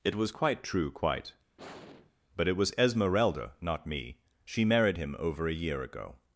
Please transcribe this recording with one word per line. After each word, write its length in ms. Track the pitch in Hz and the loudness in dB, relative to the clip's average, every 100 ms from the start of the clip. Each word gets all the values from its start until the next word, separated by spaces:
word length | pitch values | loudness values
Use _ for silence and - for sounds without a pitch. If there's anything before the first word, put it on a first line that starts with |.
"It 120 | 101 | -2
was 160 | 101 107 | 0 -2
quite 340 | - 156 120 | 0 -2 -2
true 280 | - 98 76 | -2 0 0
quite, 420 | - 80 65 - _ _ _ - - - - _ _ _ | 0 0 0 -6 _ _ _ -16 -16 -18 -20 _ _ _
but 120 | - 92 | -2 0
it 80 | |
was 180 | 92 98 - | 2 0 2
Esmeralda, 720 | 123 113 98 95 113 73 55 - | 2 4 2 4 2 0 -8 -8
not 260 | 85 80 - | -4 -4 -4
me! 300 | 73 60 - _ _ - | -8 -8 -16 _ _ -6
She 180 | - | 0
married 340 | 110 117 110 | 4 6 4
him 200 | 85 73 71 | 2 -4 -2
over 280 | 82 76 82 | -2 0 -2
a 60 | |
year 280 | 82 82 69 | 0 -2 -2
ago." 360 | 64 52 50 - _ | -6 -10 -12 -14 _